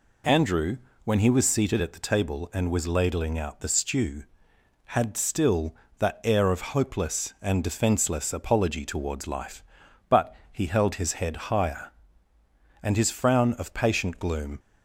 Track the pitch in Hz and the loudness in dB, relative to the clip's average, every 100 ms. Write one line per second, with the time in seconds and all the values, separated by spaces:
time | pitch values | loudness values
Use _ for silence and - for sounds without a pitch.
0 | _ _ - 151 127 87 80 127 - _ | _ _ 2 4 4 2 0 -4 -12 _
1 | - 107 113 127 - - 104 113 85 - | -2 4 4 4 2 2 2 0 -2 -6
2 | - 104 80 73 85 95 90 87 82 87 | -2 0 0 -4 -6 -2 0 0 0 0
3 | 90 87 80 80 73 - - - - 139 | 2 0 -2 -4 -6 -8 0 0 0 -2
4 | 90 69 - _ _ _ _ _ - 127 | -2 -4 -16 _ _ _ _ _ -4 -2
5 | 113 - - - 151 87 80 - _ _ | -2 -2 -4 2 2 2 -2 -8 _ _
6 | 104 - 113 107 98 90 - 139 131 - | -2 0 0 4 4 0 -2 -2 -2 -2
7 | 82 - - - 98 95 85 - 113 107 | -4 -4 -6 -8 -2 0 0 0 2 2
8 | - 78 - 85 - 113 90 76 73 80 | 0 -2 -4 -8 0 2 2 -2 -6 -6
9 | 71 69 - 67 - - - - - _ | -6 -6 -8 -8 -10 -16 -20 -20 -20 _
10 | _ 113 - - - - 90 107 104 - | _ 2 2 -14 -16 -6 0 2 2 0
11 | 85 - 85 78 - 107 85 73 - _ | -4 -2 -6 -6 -2 0 0 -4 -14 _
12 | _ _ _ _ _ _ _ _ 104 101 | _ _ _ _ _ _ _ _ -2 0
13 | 113 - 127 127 120 - - - 117 107 | 0 2 2 4 2 0 -8 0 0 0
14 | 92 - 90 80 71 73 _ _ | -4 -4 -4 -4 -6 -12 _ _